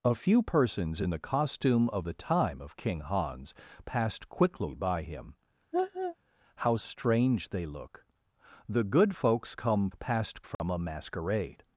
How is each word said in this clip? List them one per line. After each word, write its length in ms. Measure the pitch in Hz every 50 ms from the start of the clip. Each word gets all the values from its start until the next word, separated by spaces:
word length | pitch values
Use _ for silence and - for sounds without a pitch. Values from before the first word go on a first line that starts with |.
| -
A 120 | 123 120
few 260 | - - 180 214 240
persons 580 | 226 - - 156 127 117 - - 87 80 80 87
in 120 | 98 90
the 80 | 85 80
costume 680 | - - - 139 151 143 - - - 135 120 117 117 117
of 180 | - 98 82
the 80 | 87
time 480 | 92 - - - 160 180 143 87 71 67
of 160 | 71 73 -
King 240 | - - 117 90 80
Hans 520 | 69 73 98 98 82 71 65 65 69 - - - - - - - -
passed 440 | - - 123 113 110 - - - _
quickly 480 | - - 175 180 - - 92 - 67
by 260 | - 95 92 90 85
him. 320 | 80 - 78 65 - - - _ _ _ _ _ _ _ - 349 370 381 _ 359 370 359 339 _ _ _ _ _ _ _ _
"How 180 | - - 120 117
strange 760 | 110 - - - - - 120 113 117 123 131 127 98 - -
they 160 | - 92 85
look! 400 | 78 73 73 62 - - - _ _ _ _ _ _ _ _ _ - - - _ -
The 140 | 101 117 110
good 320 | 98 110 156 208 208 185
folks 400 | - - 117 113 113 - - -
come 340 | - - 117 107 101 98 92 - -
passed 440 | - - 120 113 110 - - -
from 260 | - - - - 85 87
a 80 | 90
masquerade!" 880 | 85 85 82 78 76 - - - - 82 90 104 107 90 73 71 - _ _ _